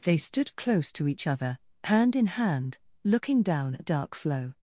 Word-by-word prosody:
They 175 -2 +4
stood 275 - 0
close 205 - +1
to 150 - -1
each 145 +2 -1
other, 130 -3 -2 0.2
hand 230 +5 +4
in 250 -4 +4
hand, 165 - -1 0.2
looking 235 +4 +3
down 140 -9 -1
at 130 - -10
dark 145 -5 -3
flow. 130 -4 -4
165 Hz, 175 wpm, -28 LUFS, 135-225 Hz, 0.2 s, They